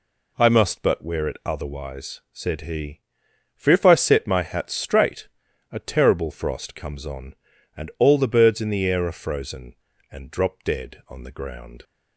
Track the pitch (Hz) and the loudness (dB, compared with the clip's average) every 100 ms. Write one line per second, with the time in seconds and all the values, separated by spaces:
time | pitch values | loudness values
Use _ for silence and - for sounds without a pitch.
0 | _ _ _ - 117 117 104 - 92 - | _ _ _ 2 4 6 4 0 0 0
1 | 80 82 76 - - 76 73 71 67 67 | -2 -2 -4 -4 -6 -6 -6 -8 -8 -10
2 | - - _ - 90 80 80 78 76 73 | -12 -16 _ -8 -6 -6 -6 -6 -6 -12
3 | _ _ _ _ _ _ - 170 185 170 | _ _ _ _ _ _ 2 6 6 6
4 | - 135 - 92 87 87 - - - 214 | 6 2 2 -2 0 -6 -6 -8 0 0
5 | 185 - - _ _ _ _ 113 - 156 | 0 -4 -20 _ _ _ _ -12 -4 2
6 | 135 87 82 - 78 64 - - 80 71 | 4 4 -2 -4 -6 -6 -10 -12 -10 -10
7 | 78 67 67 - _ _ _ - 82 - | -10 -10 -14 -20 _ _ _ -12 -12 2
8 | 131 143 127 117 113 107 107 101 92 90 | 4 4 4 6 4 4 -4 0 0 0
9 | 87 - 82 73 69 69 62 _ _ _ | -2 -6 -6 -6 -6 -12 -14 _ _ _
10 | _ 69 69 - 92 _ - 71 62 - | _ -14 -12 -2 -2 _ -4 -4 -6 -16
11 | _ 65 64 67 69 62 58 58 - _ | _ -14 -14 -10 -10 -10 -14 -18 -20 _
12 | _ | _